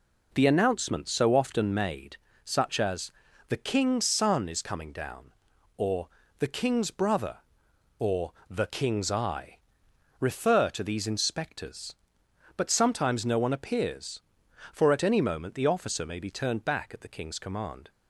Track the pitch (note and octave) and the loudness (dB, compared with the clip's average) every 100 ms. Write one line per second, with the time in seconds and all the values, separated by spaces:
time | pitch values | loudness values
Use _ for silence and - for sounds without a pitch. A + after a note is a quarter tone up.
0 | _ _ _ - C#3 D3+ A#3+ A#3 - E2 | _ _ _ 4 6 6 4 2 -2 -4
1 | - - A#2 C3 C3+ - G#2 G2+ G2 C#2 | -4 2 4 4 2 0 0 0 -2 -4
2 | C#2 - _ _ - - - - G#2 F2+ | -12 -20 _ _ -4 -2 0 0 -2 -2
3 | - _ _ _ _ - - C4+ C4 B3 | -10 _ _ _ _ -6 0 0 2 0
4 | - - G#3+ E3+ F2 E2+ - F2 D#2 D2 | 0 0 2 2 0 -6 -6 -8 -8 -10
5 | D2 B1+ C2+ _ _ _ _ - G2 F#2 | -10 -12 -20 _ _ _ _ -4 -2 -2
6 | E2+ _ _ _ C#3 - B3 A#3+ G#3 - | -6 _ _ _ -6 -2 0 0 -2 -2
7 | G3 G#3+ F#2 - _ _ _ _ _ _ | 0 0 -2 -10 _ _ _ _ _ _
8 | G#2 F#2 E2+ _ _ G2 G#2 - C3+ G#2+ | 0 0 -2 _ _ -4 -4 0 0 0
9 | F#2+ G#2 A2+ C#2+ - - _ _ _ _ | 0 0 -2 -4 -10 -20 _ _ _ _
10 | _ _ C3 - A3+ A3+ G2+ - G2 G#2+ | _ _ -2 0 2 4 4 0 -2 -2
11 | G#2 G#2+ - - D#3+ - D2+ - - - | -2 -2 -2 -4 -8 -10 -12 -12 -16 -18
12 | _ _ _ _ - - - - A#3+ - | _ _ _ _ -14 -6 -2 2 2 2
13 | C3+ A#2+ A2+ A#2 A#2+ C#3 - A#3+ A2 C2+ | 0 2 2 2 2 0 -2 -2 0 -4
14 | - - _ _ _ - - - D3+ C#3+ | -12 -14 _ _ _ -20 -20 4 6 6
15 | F3+ A#3 A#2 D#2+ F2 - C#3 F3+ G#2+ - | 4 4 2 0 -6 0 0 0 -4 -6
16 | D#2+ F2+ G2+ - C3 A2+ D3+ C3+ - A#2 | -6 -6 -8 -4 -2 -2 -2 -4 -6 -16
17 | - - D#2+ - - G2 G2 C2 C#2 _ | -14 -12 -10 -8 -8 -6 -8 -10 -20 _